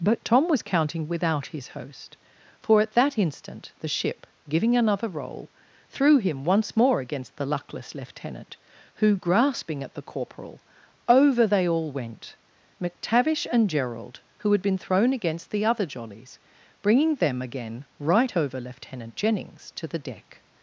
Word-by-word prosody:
But 220 +6 +1
Tom 255 +8 +4
was 300 - +1
counting 160 -3 -1
without 165 -4 -1
his 150 -6 -10
host, - - -13 0.4
for 220 -1 +5
at 215 0 -2
that 250 +1 +3
instant 165 -8 -4
the - - -5
ship, - - -3 0.2
giving 225 +11 +2
another 225 -2 +2
roll, 150 -10 -9 0.4
threw 290 +1 +5
him 175 - -2
once 195 +7 +1
more 245 - +4
against 130 -4 -8
the 140 - -3
luckless 145 0 -6
lieutenant, - - -11 0.4
who 215 -1 +4
grasping 185 - +1
at - - -11
the - - -9
corporal, - - -10 0.5
over 250 -2 +6
they 195 -3 +2
all 165 -2 -1
went, 120 -5 -9 0.4
McTavish 240 - +1
and 230 -4 +4
Gerald, 125 - -4 0.2
who 205 -1 0
had 205 -2 +3
been 195 -1 0
thrown 200 +8 +2
against 170 -9 -4
the 210 0 -1
other 220 -4 +1
jollies, 115 -2 -13 0.4
bringing 280 +10 +4
them 130 - 0
again 125 0 -8
right 195 - +2
over 135 -5 -1
Lieutenant 125 -2 -12
Jennings 215 -2 -3
to 160 - -7
the 165 - -4
deck. 130 -8 -13
180 Hz, 155 wpm, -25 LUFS, 140-225 Hz, 0.5 s, over